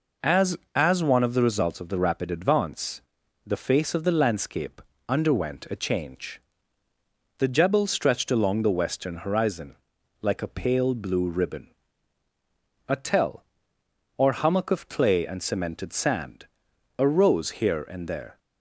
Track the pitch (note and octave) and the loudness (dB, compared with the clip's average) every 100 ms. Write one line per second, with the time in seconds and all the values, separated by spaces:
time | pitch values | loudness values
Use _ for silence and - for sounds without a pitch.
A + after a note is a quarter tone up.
0 | _ _ C3+ F#3 F#3+ F3+ _ C3+ D#3+ F#3 | _ _ 0 2 2 -2 _ 0 2 2
1 | D#3 B2 A#2+ B2 A#2+ G#2 E2+ - F2 F#2 | 4 4 4 4 2 2 -2 -2 -4 0
2 | F2+ E2+ F2 E2+ G2 D3+ E2+ - - - | 0 0 -4 -2 2 2 0 -6 -12 -12
3 | _ _ _ _ G#2 G#2 - C3+ D#3+ E3 | _ _ _ _ -6 -6 2 0 2 -2
4 | E3 E3 C3 G#2 - E2+ C#2+ - - _ | 0 2 2 0 -4 -6 -8 -10 -20 _
5 | - C#3 D#3+ A#2 D2+ C#2 - - - G#2+ | -4 0 2 0 -2 -8 -10 -8 -4 -4
6 | C#2 C2 - - _ _ _ _ _ _ | -4 -12 -16 -16 _ _ _ _ _ _
7 | _ _ _ _ C3+ B2+ F3+ G#3 G3+ - | _ _ _ _ 0 4 4 4 0 0
8 | C3+ B2 - A#2+ G2+ G#2+ G#2+ F2 E2+ - | 0 0 0 2 2 2 0 2 -2 -4
9 | F#2 E2+ G2 G#2 A2+ E2 C#2+ - _ _ | -8 -8 -4 0 -2 -4 -14 -16 _ _
10 | _ _ G#2+ G2 - - B2 B2+ C3 B2 | _ _ -4 -4 -6 -4 0 0 0 -2
11 | G2 F#2 F2+ E2+ F2 D2 - _ _ _ | -2 0 0 0 -2 -4 -12 _ _ _
12 | _ _ _ _ _ _ _ _ - C#3 | _ _ _ _ _ _ _ _ -6 -6
13 | - G3 F2 - _ _ _ _ _ _ | 0 2 0 -4 _ _ _ _ _ _
14 | _ - C3+ B2 D#3 F#3 F3+ F3+ - - | _ 0 0 2 0 0 0 -4 -2 0
15 | B2 F2+ D#2+ F2+ - G2 E2+ E2 F2+ - | 4 4 0 -6 -4 -4 -4 -6 -8 -2
16 | D3+ G#2+ C2 A1+ - _ _ _ _ - | -2 -2 -4 -10 -20 _ _ _ _ 0
17 | C#3 D#3+ G3 F2+ D#2+ - G#2+ D#2+ - F2+ | 2 4 4 4 -2 -2 0 0 -4 -8
18 | E2+ D#2+ A#1 - _ _ | -6 -8 -10 -20 _ _